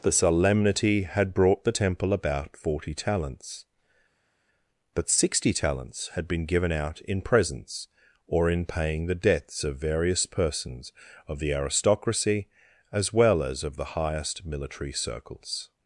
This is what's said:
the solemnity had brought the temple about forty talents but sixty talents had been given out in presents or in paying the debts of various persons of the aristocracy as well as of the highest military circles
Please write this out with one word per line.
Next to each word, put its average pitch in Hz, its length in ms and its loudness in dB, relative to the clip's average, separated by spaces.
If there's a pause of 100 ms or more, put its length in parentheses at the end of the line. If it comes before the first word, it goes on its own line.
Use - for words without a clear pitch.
the 95 100 2
solemnity 98 920 4
had 95 300 0
brought 95 300 4
the 117 80 2
temple 95 440 0
about 71 420 -2
forty 76 400 -4
talents 80 680 -6 (1300)
but - 160 -2
sixty - 460 2
talents 67 560 -4
had - 180 -6
been 82 160 -2
given 87 260 0
out 78 300 -4
in 95 220 -6
presents - 680 0 (380)
or 85 240 2
in 85 160 0
paying 78 400 -2
the 90 80 0
debts 87 500 0
of 69 140 -4
various 80 480 0
persons 64 680 -4 (340)
of 76 120 -8
the 73 140 -2
aristocracy 104 960 0 (440)
as 104 220 -2
well 107 280 6
as 65 200 -4
of 69 140 -6
the 69 180 -8
highest 78 500 -4
military 69 480 -8
circles - 760 -10 (140)